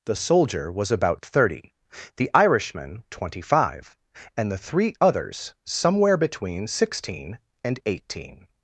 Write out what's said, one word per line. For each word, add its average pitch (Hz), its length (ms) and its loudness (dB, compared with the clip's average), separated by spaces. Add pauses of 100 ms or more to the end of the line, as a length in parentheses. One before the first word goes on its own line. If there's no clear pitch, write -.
The 107 100 -2
soldier 101 560 2
was 98 180 -4
about 92 340 2
thirty, 107 520 0 (420)
the 131 160 0
Irishman 110 760 2
twenty 90 300 -8
five, 87 580 -2 (400)
and 104 120 0
the 95 60 -2
three 185 460 -2
others 92 540 0 (100)
somewhere 202 500 2
between 104 520 -4
sixteen - 720 -6 (280)
and 123 180 -2
eighteen. - 640 -8 (160)